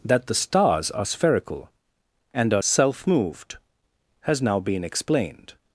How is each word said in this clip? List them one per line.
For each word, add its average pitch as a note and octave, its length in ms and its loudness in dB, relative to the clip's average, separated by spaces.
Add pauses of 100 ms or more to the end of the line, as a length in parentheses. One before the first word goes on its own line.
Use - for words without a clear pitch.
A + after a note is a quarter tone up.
That B2 240 0
the - 60 -4
stars F#2+ 580 0
are G#2 140 -6
spherical F#2+ 640 -2 (640)
and A#2 200 0
are G2+ 80 2
self - 460 2
moved, A2+ 500 -2 (640)
has D3 200 -2
now G#2 200 2
been F#2+ 240 -4
explained. - 720 -4 (200)